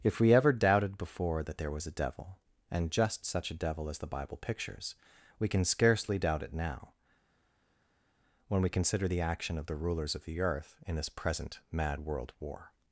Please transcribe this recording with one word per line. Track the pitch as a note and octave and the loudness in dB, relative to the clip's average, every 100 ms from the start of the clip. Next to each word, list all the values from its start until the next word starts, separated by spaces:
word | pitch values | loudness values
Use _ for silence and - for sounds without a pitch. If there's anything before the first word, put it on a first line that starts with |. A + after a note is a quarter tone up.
If | A2 - | 0 4
we | A2+ | 8
ever | A#2+ C#3+ | 8 8
doubted | B2 G2 G2+ G2+ G2 | 4 6 6 4 -4
before | E2+ - F2 D#2+ | -10 -4 -2 -2
that | D2+ D#2 | -4 -4
there | D#2 | -4
was | D2+ | -4
a | D#2+ | -6
Devil, | - C2+ - - F#2 _ _ _ | -4 -4 -4 -14 -16 _ _ _
and | E2+ E2 | -2 0
just | - A2 - | 2 0 -2
such | - F2+ - | -4 -4 -4
a | E2 | -4
Devil | E2 D#2 D2+ | -4 -2 -6
as | D2 | -6
the | D2+ | -6
Bible | C#2 C#2+ C#2+ | -6 -8 -8
pictures, | - A2 - - - - _ - - _ | -8 -6 -8 -8 -12 -12 _ -20 -20 _
we | G#2+ | 0
can | F#2+ F2+ | 2 2
scarcely | - A2+ A2+ - G2 | 6 6 6 0 0
doubt | E2+ D#2 | 0 0
it | B1+ | -4
now, | D#2+ E2 C2 - _ _ _ _ _ _ _ _ _ _ _ _ _ _ _ _ | -4 -4 -4 -12 _ _ _ _ _ _ _ _ _ _ _ _ _ _ _ _
when | G2 | 2
we | F#2 | 2
consider | F#2 F2 G2 F#2+ | 2 0 0 0
the | F2 | 0
action | E2 E2+ - D#2+ | 0 -2 -4 -4
of | D2 | -4
the | |
rulers | D2+ E2+ E2 D2+ | -2 0 0 -2
of | - | -6
the | - E2 | -6 0
earth | F#2 C#2+ - _ - | 0 0 -6 _ -6
in | |
this | E2 - | -4 -4
present | - E2+ D#2 C2 - _ | -4 -4 -2 -6 -10 _
mad | D#2+ D2+ C#2+ | -2 -2 -2
world | D2+ C#2+ A#1+ _ | -4 -6 -6 _
war. | D2 - - _ _ | -10 -10 -14 _ _